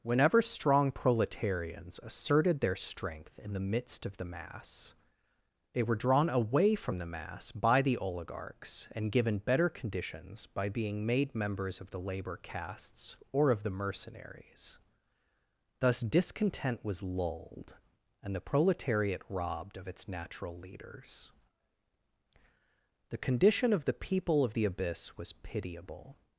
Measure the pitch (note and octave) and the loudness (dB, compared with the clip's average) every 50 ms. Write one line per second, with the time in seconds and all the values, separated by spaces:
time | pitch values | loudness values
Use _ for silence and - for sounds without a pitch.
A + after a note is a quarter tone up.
0 | _ A2+ A#2+ B2+ C#3 E3 - A#3 A3 - - - - D3 C#3 C#3+ C#3+ C#3 - - | _ 2 4 4 6 6 6 6 4 4 -2 2 4 6 6 6 6 4 0 2
1 | - C3+ A#2+ A2+ G#2 - - - - G#2 F#2+ F2 E2+ E2 E2 E2+ E2+ F2 - - | 4 4 6 6 4 2 0 -2 0 0 0 0 -2 -6 -8 -10 -8 -8 -8 -8
2 | - - - - - - D3 D3+ D#3+ F3+ E3 C#3 - F#2+ F#2+ - - - - - | -6 -6 -4 -2 2 4 4 4 6 4 2 2 2 0 0 -2 -4 -8 -6 -6
3 | - F2+ D#2 D#2 D#2 - - - - G#2+ G2+ F#2+ G2 G2 G#2 A#2+ B2+ - - - | -6 -6 -6 -8 -14 -16 -16 -12 -8 -4 -2 -2 0 0 0 -2 -2 -4 -8 -6
4 | - G#2 G2 - F2+ F2 F2 E2+ D#2+ E2+ - - - - - - - - - _ | -6 -8 -6 -6 -8 -8 -8 -10 -10 -12 -12 -10 -8 -6 -6 -6 -6 -8 -12 _
5 | _ _ _ _ _ _ _ _ _ _ _ _ _ _ _ B2+ A#2 A2 A#2 G#2+ | _ _ _ _ _ _ _ _ _ _ _ _ _ _ _ 0 2 2 2 2
6 | - C3 C3 C#3 D#3 E3+ B2+ B2+ A2+ G#2+ B2 D3 F#3+ G#3 G#3+ G3+ - - F#2+ F2 | 4 4 6 6 6 4 2 0 0 4 4 4 4 4 2 0 -2 -4 -4 -4
7 | E2+ E2+ E2 D#2+ D#2+ E2+ F2+ F#2 - - - G#2 G#2 A2+ A#2+ C3+ C3+ C3+ B2 - | -4 -6 -6 -8 -8 -10 -8 -4 -4 -4 -2 2 4 6 6 6 4 2 0 0
8 | F#2+ F#2+ F2 F2 E2 - - - - - - _ - - - - - - - A2+ | -2 -4 -4 -4 -6 -8 -8 -10 -10 -10 -12 _ -8 -6 -6 -6 -6 -6 -4 -2
9 | G#2+ G#2+ G#2 B2+ A2+ A2+ G#2 G2 - - B2+ C#3 F3 E3+ - - - G#2 G2 F#2 | -2 2 2 2 4 4 0 0 2 2 4 4 4 2 0 -4 -8 -4 -4 -4
10 | E2+ - - D#2+ D#2+ E2+ F#2+ - - - _ G2 G2 G#2 G2 A#2 A2 G#2 G#2 G#2 | -4 -4 -10 -12 -12 -12 -12 -12 -12 -8 _ -2 -2 -2 0 -2 -2 -2 -2 -2
11 | G#2 A2 A#2+ C3 C#3+ C#3 - A2 G#2 G#2 G2+ F#2+ F#2+ F#2+ F2+ - G2 - - F#2 | 0 2 2 2 2 0 0 -2 0 0 0 -2 -2 -4 -4 -6 -8 -8 -8 -6
12 | F2+ G2 F#2+ G2 F2+ F#2 F2 - - - - F#2 E2 F2 A2 - - - - - | -4 -4 -4 -4 -4 -6 -8 -8 -10 -8 -8 -6 -6 -6 -10 -10 -12 -12 -10 -8
13 | - - - - - _ - C3+ D3+ C#3 A#2+ G#2 G#2 G#2 F#2 F#2+ G2 G2 F#2+ - | -8 -8 -10 -12 -16 _ 2 4 4 4 4 2 0 -4 -2 -2 -4 -4 -4 -6
14 | - - - - - - - - - - - - - - - - _ _ _ _ | -8 -10 -12 -14 -14 -14 -16 -16 -18 -18 -12 -10 -10 -10 -10 -14 _ _ _ _
15 | _ _ _ _ _ _ _ _ _ _ _ _ _ _ _ _ - B2+ A#2+ - | _ _ _ _ _ _ _ _ _ _ _ _ _ _ _ _ 4 4 4 4
16 | B2 G#2+ - D#3+ - - - - G#3+ G3 - - - C3 A#2+ - - G#2+ F#2+ - | 0 4 4 4 4 2 0 2 0 0 0 0 -2 -2 -2 0 -2 -4 -4 -2
17 | G2+ F#2 F2+ F#2 F2+ E2 D#2 E2 - - - - - - - - _ _ _ _ | -4 -2 0 0 0 0 -2 -4 -10 -14 -14 -14 -14 -16 -20 -20 _ _ _ _
18 | _ _ _ _ - G2 G2 F2+ - - - C#3+ E3 F#3+ F3 - - - A2+ G#2+ | _ _ _ _ -6 -4 -4 -4 -4 0 2 4 4 4 2 2 0 0 2 2
19 | G#2 G2+ F#2 E2+ - - G2+ F#2 F2 F2 E2+ E2 E2+ G2 - F#2 F2+ F#2+ F2+ - | 2 0 0 -4 -6 -6 -4 -4 -2 -2 -4 -6 -8 -10 -12 -10 -10 -10 -10 -10
20 | - - F#2+ F2 E2 - - - G2 F2 E2+ F2 F2+ F#2 G2+ - - - - B2+ | -8 -8 -6 -6 -8 -10 -8 -8 -8 -8 -8 -10 -12 -14 -14 -14 -14 -14 -16 -14
21 | - - - - - - _ _ _ _ _ _ _ _ _ _ _ _ _ _ | -12 -10 -10 -10 -10 -14 _ _ _ _ _ _ _ _ _ _ _ _ _ _
22 | _ _ _ _ _ _ _ _ _ _ _ _ _ _ _ _ _ _ _ _ | _ _ _ _ _ _ _ _ _ _ _ _ _ _ _ _ _ _ _ _
23 | _ _ - - - - B2+ A#2+ E3+ G#3 G#3+ - B3+ A#3+ G#3+ E3+ - - - _ | _ _ -10 -4 0 0 4 6 6 6 6 6 2 2 2 2 2 -2 -2 _
24 | - - F#3+ F#3 - - D#3+ D3 C3+ A2+ A2 A#2 G#2+ G2+ F2 - F#2 F2 E2+ - | -4 -2 -2 0 2 2 4 4 4 2 2 2 0 2 2 0 -2 -2 0 -2
25 | - - - - F2 - - _ - - - A2+ F#2 F2+ E2+ E2+ E2+ - D#2 E2 | -4 -6 -6 -6 -6 -6 -6 _ -12 -6 -6 -6 -6 -6 -10 -10 -12 -12 -14 -14
26 | - C#3 C#3 _ _ _ _ | -14 -16 -18 _ _ _ _